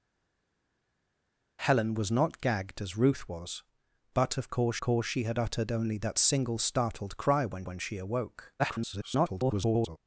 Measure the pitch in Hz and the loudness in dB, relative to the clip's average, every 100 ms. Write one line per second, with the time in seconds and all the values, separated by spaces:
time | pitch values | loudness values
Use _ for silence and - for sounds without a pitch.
0 | _ _ _ _ _ _ _ _ _ _ | _ _ _ _ _ _ _ _ _ _
1 | _ _ _ _ _ - - 131 110 110 | _ _ _ _ _ -4 2 4 4 0
2 | 104 117 156 - 131 104 98 - 101 98 | 2 2 2 0 -2 -2 -4 -8 -8 4
3 | 131 135 - 82 85 - _ _ _ _ | 4 4 -6 -10 -8 -12 _ _ _ _
4 | _ - 127 - - - 120 113 - 120 | _ 0 0 -2 -4 0 0 0 0 0
5 | 110 135 110 117 117 - 113 117 113 107 | 0 -2 -2 0 -2 -2 -2 0 0 -2
6 | 110 - - 139 120 113 - 135 117 - | -2 2 2 2 0 -2 0 0 0 -2
7 | 98 - - 143 120 92 92 90 - 98 | -8 -2 2 2 0 -4 -8 -8 -6 -6
8 | 95 120 110 - - - 139 - 113 98 | -4 -4 -4 -10 -20 -2 -2 0 -4 -6
9 | - 131 170 95 - 101 113 113 113 80 | -2 0 0 2 2 4 4 2 0 -4